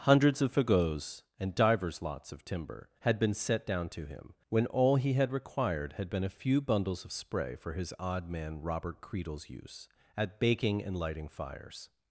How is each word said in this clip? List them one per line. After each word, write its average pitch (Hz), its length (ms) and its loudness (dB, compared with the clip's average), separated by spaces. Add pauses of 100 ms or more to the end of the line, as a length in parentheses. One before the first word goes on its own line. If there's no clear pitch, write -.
Hundreds 139 360 8
of 135 100 2
fagots, 87 680 2 (180)
and 95 140 -2
divers 104 480 2
lots 73 300 -8
of 73 120 -14
timber, 78 460 -8 (120)
had 113 180 2
been 107 160 4
set - 320 -2
down 90 200 -2
to 80 200 -8
him, - 260 -12 (160)
when 113 160 4
all 131 300 4
he 135 180 2
had 127 180 2
required 101 640 -2
had 92 160 -6
been 95 140 0
a 95 60 -2
few 131 300 0
bundles 101 460 0
of 95 60 -14
spray 69 440 -4
for - 180 -8
his 87 260 -4
odd 90 280 -4
man 80 360 -6
Robert 82 360 -4
Creedle's 78 480 -6
use - 400 -16 (300)
at 101 220 -4
baking 110 440 2
and 92 140 -4
lighting 78 320 -4
fires. - 640 -12 (180)